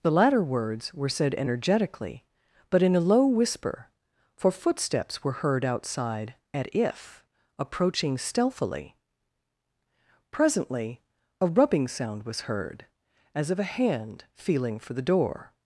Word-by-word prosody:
The 165 - +4
latter 225 - +6
words 115 -5 -3
were 140 -4 -3
said 140 +1 +1
energetically, 135 - -1 0.4
but 185 -1 +5
in 185 -1 +6
a - - +6
low 210 +10 +6
whisper, 240 -3 0 0.5
for 190 - +3
footsteps 340 - -2
were 140 -2 -1
heard 135 -1 0
outside 120 -2 -3 0.2
at 135 -3 -5
if - - -2 0.4
approaching 170 -6 0
stealthily. 245 - -2 1.4
Presently 125 - 0 0.4
a 185 - +4
rubbing 185 - +4
sound 110 -5 -6
was 115 -1 -5
heard, 100 -3 -6 0.5
as 150 +3 -1
of 185 - -1
a - - +2
hand 190 - -2
feeling 120 -6 -2
for - - -11
the 130 - -4
door. 180 +5 0
145 Hz, 130 wpm, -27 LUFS, 125-190 Hz, 1.4 s, latter